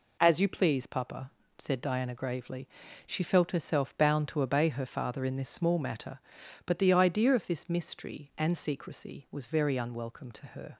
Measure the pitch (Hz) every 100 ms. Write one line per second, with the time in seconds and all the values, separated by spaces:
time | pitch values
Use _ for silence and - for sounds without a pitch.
0 | _ _ 170 156 196 - 175 139 - 131
1 | 127 120 135 _ _ - - 131 139 127
2 | 127 123 131 127 - 131 135 - - -
3 | - - 180 190 175 170 - 151 131 -
4 | 151 151 147 151 127 143 160 127 127 -
5 | 123 135 131 131 135 - 170 175 131 123
6 | - 131 _ - - - - 175 190 180
7 | 185 202 240 247 - 165 - 170 - -
8 | - - 143 - 156 170 - 139 - 143
9 | - 151 - 151 127 156 147 131 120 117
10 | 117 - 123 - 135 143 135